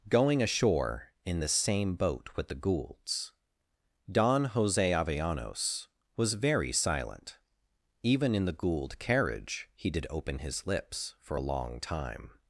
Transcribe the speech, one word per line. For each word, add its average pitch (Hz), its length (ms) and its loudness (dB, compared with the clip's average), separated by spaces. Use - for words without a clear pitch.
Going 135 320 4
ashore 73 720 2
in 87 140 0
the 78 100 0
same 101 460 0
boat 85 420 -2
with 78 120 -4
the - 60 -6
Goulds, - 760 -4
Don 123 360 4
Jose 104 440 2
Avellanos 80 960 -2
was 113 180 0
very 107 380 0
silent. 65 640 -2
Even 131 320 4
in 98 100 4
the 90 80 0
Gould 76 460 -2
carriage 71 760 -2
he - 160 -4
did 78 180 -2
open 76 300 -6
his 67 280 -8
lips - 540 -6
for - 160 -6
a 67 60 -2
long 65 400 -4
time. 62 520 -6